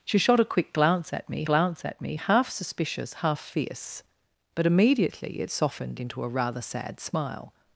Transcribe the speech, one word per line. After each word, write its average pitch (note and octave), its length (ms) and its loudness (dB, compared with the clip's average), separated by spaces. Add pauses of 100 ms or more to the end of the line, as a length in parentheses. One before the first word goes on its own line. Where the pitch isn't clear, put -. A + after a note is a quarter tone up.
She - 140 2
shot A#3+ 220 6
a A3+ 120 2
quick - 220 0
glance D#3+ 400 2
at - 160 -8
me - 160 -4
glance D#3+ 400 2
at - 160 -8
me, C#3+ 140 -6
half G#3+ 340 2
suspicious, - 720 -6
half D3+ 180 0
fierce; - 640 -6 (500)
but E3 120 0
immediately G3+ 760 2
it - 100 -4
softened B2+ 500 -2
into B2 240 -6
a A#2+ 60 -6
rather A#2+ 320 -2
sad - 360 -8
smile. - 560 -6 (220)